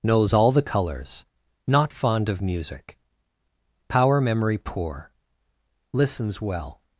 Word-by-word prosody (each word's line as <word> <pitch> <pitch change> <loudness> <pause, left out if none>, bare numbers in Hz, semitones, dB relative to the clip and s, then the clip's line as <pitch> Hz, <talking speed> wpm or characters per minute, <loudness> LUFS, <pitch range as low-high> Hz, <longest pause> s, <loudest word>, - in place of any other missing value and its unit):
Knows 110 -1 +3
all 110 +3 +6
the 145 +1 +3
colors. 85 - -5 0.4
Not 145 +3 +3
fond 110 -1 0
of 100 -2 -3
music. 90 -5 -7 0.9
Power 130 +3 +4
memory 110 -4 +1
poor. 80 -8 -9 0.8
Listens 125 -7 0
well. 85 -8 -7
110 Hz, 110 wpm, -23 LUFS, 95-125 Hz, 0.9 s, all